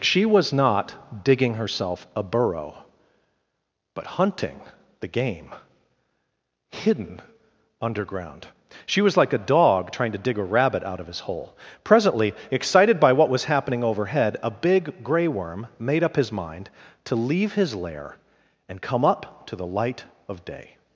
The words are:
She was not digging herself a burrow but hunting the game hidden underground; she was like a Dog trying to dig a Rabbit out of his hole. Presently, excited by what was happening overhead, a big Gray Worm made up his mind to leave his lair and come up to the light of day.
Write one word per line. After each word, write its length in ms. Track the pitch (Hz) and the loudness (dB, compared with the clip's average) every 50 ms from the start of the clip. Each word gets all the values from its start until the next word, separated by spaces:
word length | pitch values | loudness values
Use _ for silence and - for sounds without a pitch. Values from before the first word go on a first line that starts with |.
| - | 0
She 220 | - - 180 208 | 2 2 2 4
was 260 | 226 214 202 151 - | 4 4 4 4 2
not 440 | 139 139 139 123 104 98 101 - - - - - - 104 92 | 2 2 4 4 2 2 -2 -4 -12 -20 -18 -16 -16 -2 2
digging 320 | 135 135 123 131 120 110 | 2 4 4 2 -2 0
herself 520 | 110 113 101 - - 101 90 90 - - _ _ | -4 -6 -6 -4 -4 -4 -4 -4 -6 -10 _ _
a 80 | 107 101 | -8 -6
burrow 500 | 92 120 120 123 104 85 80 76 71 - - - _ _ _ _ _ _ _ _ _ _ _ _ _ _ _ _ _ _ _ _ _ _ | -2 0 0 0 0 -2 -4 -8 -10 -14 -18 -20 _ _ _ _ _ _ _ _ _ _ _ _ _ _ _ _ _ _ _ _ _ _
but 120 | 82 - | -14 -12
hunting 560 | - - - 185 208 196 - - 78 67 69 - - - _ _ _ _ _ | -10 -2 0 0 0 0 -4 -8 -8 -8 -14 -20 -20 -20 _ _ _ _ _
the 60 | - | -14
game 420 | 92 - 117 131 127 92 - 73 - - - _ _ _ _ _ _ _ _ _ _ _ _ _ _ _ _ _ _ _ _ _ _ | -6 -4 -4 -2 -2 -6 -8 -12 -18 -20 -20 _ _ _ _ _ _ _ _ _ _ _ _ _ _ _ _ _ _ _ _ _ _
hidden 500 | - - - 214 214 127 95 - 92 92 - _ _ _ _ _ _ _ _ _ _ _ | -16 -2 0 0 0 0 -4 -10 -12 -18 -20 _ _ _ _ _ _ _ _ _ _ _
underground; 680 | 113 117 110 104 101 - 98 92 90 78 71 87 - - _ _ _ _ - - - | -6 -4 -4 -4 -6 -6 -8 -10 -10 -10 -16 -18 -20 -20 _ _ _ _ -20 -20 -8
she 120 | - - 190 | -2 0 2
was 180 | 208 202 - | 2 4 4
like 140 | 185 143 - | 4 4 4
a 160 | 143 120 98 | 2 -4 0
Dog 440 | - 135 165 170 131 98 92 90 87 | 2 4 6 6 6 4 4 0 -4
trying 200 | - - 127 113 | -4 -4 -4 -2
to 60 | 104 | -4
dig 220 | 98 101 127 120 104 | -4 -4 -2 -2 -2
a 40 | 98 | -2
Rabbit 400 | 90 101 120 131 131 101 92 - | 0 2 2 2 2 0 -2 -6
out 160 | 98 92 87 | -6 -10 -10
of 60 | 87 | -10
his 140 | 82 90 - | -12 -12 -10
hole. 340 | - - 92 80 64 - _ _ - - - _ _ | -8 -8 -8 -8 -8 -12 _ _ -20 -20 -20 _ _
Presently, 500 | - - - - 185 - 110 110 104 98 - - - | 6 6 6 6 2 2 2 0 0 0 -6 -6 -4
excited 500 | 135 127 - - - 185 196 226 226 156 | -4 -4 -2 4 6 6 6 6 6 6
by 140 | 151 135 127 | 6 6 6
what 160 | 139 - - | 6 4 4
was 140 | 123 120 - | 2 -2 0
happening 400 | - 151 139 - - 123 120 120 | 0 0 0 0 -2 -4 -2 0
overhead, 540 | 113 107 98 104 98 131 151 117 107 - - | -2 -2 -2 -4 -2 0 0 0 0 0 -2
a 80 | - 117 | -6 -6
big 540 | 104 - - 175 190 190 170 147 135 - 117 | -6 -2 0 2 2 2 0 -2 -12 -12 -6
Gray 240 | 120 156 165 170 | -2 -2 0 0
Worm 400 | 165 135 98 87 82 85 98 113 - _ | 0 -2 -4 -6 -8 -10 -12 -12 -14 _
made 260 | _ 113 123 147 165 165 | _ -4 -2 0 0 0
up 120 | 160 - | 0 0
his 160 | 151 127 104 | 0 0 0
mind 400 | 113 98 85 80 80 85 95 - _ - - - _ _ _ | -4 -8 -8 -8 -12 -14 -16 -18 _ -20 -20 -20 _ _ _
to 100 | - 131 | -4 -2
leave 380 | 113 117 127 160 185 208 208 - | -2 0 0 0 -2 -2 -2 0
his 220 | 208 196 147 113 | -2 -2 -2 -2
lair 420 | 95 87 85 78 73 71 - - _ _ _ _ _ _ _ _ _ _ | -6 -8 -8 -10 -10 -14 -14 -16 _ _ _ _ _ _ _ _ _ _
and 140 | - 92 92 | -16 -14 -14
come 240 | - - 135 120 135 | -6 -4 -2 0 2
up 400 | 170 196 - - - - - - | 0 0 -2 -8 -20 -20 -20 -14
to 100 | - 113 | -14 -10
the 120 | 90 92 | -10 -8
light 380 | 87 92 101 113 127 127 - - - _ _ _ | -4 -4 -2 -2 -4 -6 -8 -16 -20 _ _ _
of 160 | - 101 90 87 | -14 -14 -14 _
day. 340 | 82 71 67 - - _ _ _ _ _ | -16 -16 -16 -18 -20 _ _ _ _ _